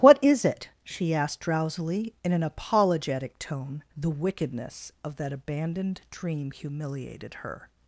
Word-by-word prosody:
What 280 +2 +14
is 280 -3 +7
it?' - - +1
she 170 -4 -1
asked 145 -1 0
drowsily, 165 +7 -1
in 175 - +3
an 175 -1 +3
apologetic 160 - +2
tone; 140 -1 -7
the 165 +3 0
wickedness 155 -6 -4
of 150 -2 -8
that 140 -2 -4
abandoned 160 +7 -3
dream 155 -6 -5
humiliated 140 -2 -8
her. - - -10
160 Hz, 135 wpm, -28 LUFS, 145-180 Hz, -, What